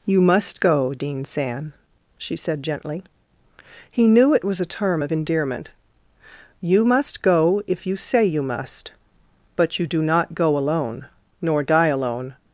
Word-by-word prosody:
"You 195 -1 +3
must 180 +1 +3
go, 140 -7 +2
Dean 140 0 -6
San," 140 +1 -5 0.4
she - - -6
said 150 -4 -5
gently. 155 +3 -6 0.9
He 230 -2 +3
knew 245 +6 +7
it - - +3
was 195 -2 -2
a - - -1
term 180 -4 -2
of 145 +2 -3
endearment. 155 -5 -2 0.9
"You 190 +5 +3
must 255 +4 +1
go 180 +2 +3
if 185 +1 -4
you 190 +1 -2
say 230 +3 +2
you 155 -7 0
must. 125 -3 -6 0.7
But 165 -1 +1
you 175 - -1
do 160 +1 -1
not 165 +1 +1
go 160 -4 +2
alone, 145 -4 -3 0.3
nor 155 -4 0
die 160 +3 +4
alone. 130 -2 -3
160 Hz, 160 wpm, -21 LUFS, 145-185 Hz, 0.9 s, knew